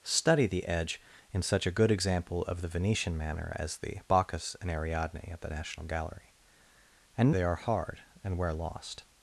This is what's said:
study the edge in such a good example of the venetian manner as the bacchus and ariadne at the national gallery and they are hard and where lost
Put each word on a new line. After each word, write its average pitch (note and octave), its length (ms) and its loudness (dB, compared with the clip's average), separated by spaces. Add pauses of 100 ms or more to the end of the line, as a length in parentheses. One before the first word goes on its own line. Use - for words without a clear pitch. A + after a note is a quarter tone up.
study D3 440 4
the F#2 180 -2
edge E2 340 -2 (320)
in G2 100 0
such F#2+ 260 2
a F2+ 40 2
good A2 200 4
example F2+ 520 0
of E2+ 180 -4
the F2 60 -4
venetian F2 500 0
manner D#2+ 380 -4
as - 220 -4
the - 300 -8
bacchus F#2 540 2
and F2+ 100 -2
ariadne D#2+ 600 -4
at E2 100 -12
the - 80 -8
national D#2 360 -8
gallery E2 480 -6 (840)
and B2 140 6
they F2+ 120 2
are F2 120 2
hard - 460 -4 (220)
and F2+ 140 -2
where E2+ 160 0
lost - 500 -8 (200)